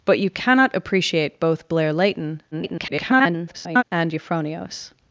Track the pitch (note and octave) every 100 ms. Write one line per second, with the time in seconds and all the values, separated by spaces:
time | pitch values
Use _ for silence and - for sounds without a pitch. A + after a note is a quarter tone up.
0 | - C3+ F#3+ - - B3+ C4 - - F#3+
1 | F#3 E3 D3 _ E3 D#3+ - E3 D#3 D#3
2 | G3+ - D#3 D#3+ _ D#3 - E3+ - -
3 | - C4 C4+ E3+ E3+ - F3+ D#3+ - E3+
4 | E3 D#3 - E3+ D3+ E3 F3+ - - _
5 | _